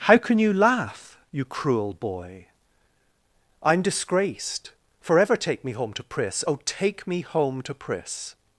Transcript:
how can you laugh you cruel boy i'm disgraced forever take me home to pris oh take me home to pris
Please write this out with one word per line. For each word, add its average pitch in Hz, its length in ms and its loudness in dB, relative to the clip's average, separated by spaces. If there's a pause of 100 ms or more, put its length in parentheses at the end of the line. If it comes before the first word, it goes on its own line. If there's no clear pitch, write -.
how 220 120 10
can 233 220 2
you 214 120 4
laugh 202 640 0 (160)
you 135 140 -4
cruel 110 480 -2
boy 92 540 -10 (1120)
i'm 170 220 4
disgraced - 880 -2 (280)
forever 196 380 4
take - 260 -4
me 127 100 -6
home 110 200 -6
to - 80 -8
pris - 440 -4
oh 147 200 -2
take - 400 -4
me 180 140 -2
home 139 440 -2
to 156 100 -10
pris - 600 -8 (240)